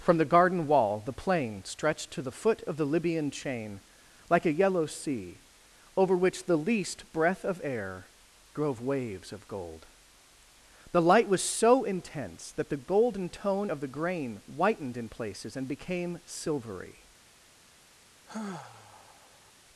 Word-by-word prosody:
From 180 -3 +5
the 160 - +4
garden 175 +1 +6
wall, 105 -8 +4
the 135 - -6
plain 125 - -1
stretched 155 +9 -2
to - - -7
the 130 - -7
foot 220 - 0
of - - -5
the 155 -1 -1
Libyan 165 -1 0
chain 110 - -7 0.5
like 175 +2 +5
a 165 - +3
yellow 180 -1 +3
sea 140 - -7 0.5
over 190 0 +5
which 185 0 +1
the 170 - +4
least 185 +4 -2
breath 170 +2 +1
of 190 - -3
air 95 -9 -6 0.5
drove 145 -5 -2
waves 120 -8 -5
of - - -15
gold. 80 -1 -12 1.0
The 175 - +5
light 185 +7 +7
was 185 -3 +2
so 245 +3 +6
intense 160 -7 -7
that 155 - -5
the 150 - -2
golden 195 - +2
tone 200 +1 -2
of 155 -2 -4
the 145 - -5
grain 140 - -5
whitened 155 - -1
in 115 -2 -8
places 105 +1 -9
and 130 0 -5
became 175 +3 -5
silvery. 115 - -7
155 Hz, 145 wpm, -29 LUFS, 125-180 Hz, 1.0 s, light